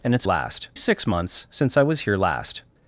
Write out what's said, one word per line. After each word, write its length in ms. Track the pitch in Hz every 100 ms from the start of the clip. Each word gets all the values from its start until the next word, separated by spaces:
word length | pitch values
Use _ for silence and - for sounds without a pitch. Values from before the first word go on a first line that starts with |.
And 100 | 123
it's 120 | 120
last 460 | 98 85 60 - -
six 320 | - - 208 -
months 400 | 87 87 - -
since 260 | - 135 -
I 60 |
was 180 | 143 156
here 160 | - 98
last.' 460 | 92 65 - - _ _